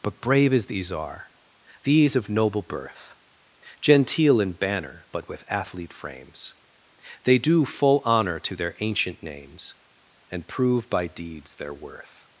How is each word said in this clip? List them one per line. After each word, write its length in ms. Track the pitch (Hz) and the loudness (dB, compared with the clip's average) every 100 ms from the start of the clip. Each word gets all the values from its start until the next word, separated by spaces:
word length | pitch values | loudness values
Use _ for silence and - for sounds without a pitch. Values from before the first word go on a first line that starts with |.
But 200 | 104 - | -6 -4
brave 320 | 123 139 139 | 2 4 4
as 120 | 131 | 2
these 260 | 101 101 90 | 0 -6 -4
are 400 | 82 73 - - _ _ _ _ - | -6 -8 -12 -18 _ _ _ _ -8
these 320 | 135 151 147 | 2 4 4
of 140 | 131 107 | 2 0
noble 320 | 107 110 104 | 0 0 -2
birth; 540 | - 71 67 - - - _ _ _ _ - - | -6 -10 -10 -18 -20 -20 _ _ _ _ -20 -4
Genteel 580 | - 143 131 - 151 120 | 6 6 6 2 4 4
in 140 | 98 | 2
banner, 540 | 87 95 101 76 85 _ | -2 -2 -2 -6 -16 _
but 160 | 85 - | -10 -8
with 160 | 78 - | -14 -6
athlete 440 | 101 95 90 85 | -6 -6 -10 -12
frames, 600 | - 73 65 65 - - - _ _ _ _ - - | -12 -12 -14 -14 -12 -12 -14 _ _ _ _ -20 -4
They 140 | - 127 | 2 4
do 280 | 143 165 | 4 2
full 360 | 139 - 143 139 | 2 2 2 4
honor 340 | 117 117 98 82 | 4 2 2 -4
to 160 | - | -8
their 200 | 87 87 - | -6 -6 -4
ancient 440 | 110 104 95 82 | -4 -2 -4 -8
names, 520 | 82 71 69 78 - - _ _ _ _ _ | -12 -14 -16 -14 -14 -14 _ _ _ _ _
And 180 | 90 85 | -10 -8
prove 420 | - 127 123 113 | -2 0 0 -2
by 180 | 90 87 | -4 -4
deeds 480 | - 85 80 76 | -10 -12 -12 -14
their 180 | - 71 | -12 -12
worth. 540 | 71 73 69 - - _ _ | -12 -16 -18 -20 -20 _ _